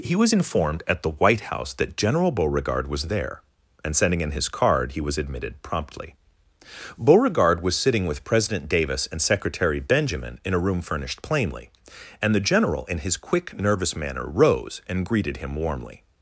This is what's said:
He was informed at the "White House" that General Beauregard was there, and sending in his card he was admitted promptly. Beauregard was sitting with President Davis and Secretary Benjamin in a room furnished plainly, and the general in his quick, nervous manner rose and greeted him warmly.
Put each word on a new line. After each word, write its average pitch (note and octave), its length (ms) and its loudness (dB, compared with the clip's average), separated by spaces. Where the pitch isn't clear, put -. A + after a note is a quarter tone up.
He E3+ 120 -2
was A3 180 4
informed E2+ 560 2
at F2+ 140 0
the - 80 0
"White G2+ 420 2
House" - 220 -6
that - 240 -2
General D#3+ 340 2
Beauregard C#2 560 0
was D2 160 -4
there, D#2+ 380 -4
and D#2 100 -2
sending F2 280 2
in D2+ 100 -2
his C#2 160 -4
card C#2 440 2
he D2+ 100 -4
was D2 160 -2
admitted C#2 440 -6
promptly. - 540 -8
Beauregard B2+ 640 6
was F2+ 140 0
sitting A2+ 300 0
with D2+ 180 -4
President G#2 460 0
Davis D2+ 420 0
and D#2+ 80 -8
Secretary F2 600 0
Benjamin C#2+ 680 -2
in F#2+ 80 0
a F2+ 40 2
room F2+ 220 0
furnished D2 440 -6
plainly, C#2+ 480 -4
and G#2+ 140 2
the G2+ 40 4
general G#2 460 2
in E2+ 140 -4
his F2 180 -2
quick, - 420 -2
nervous G2 360 0
manner C2 320 -6
rose F2 600 2
and F#2 180 -2
greeted F2 320 0
him C#2 180 -6
warmly. C2+ 480 -4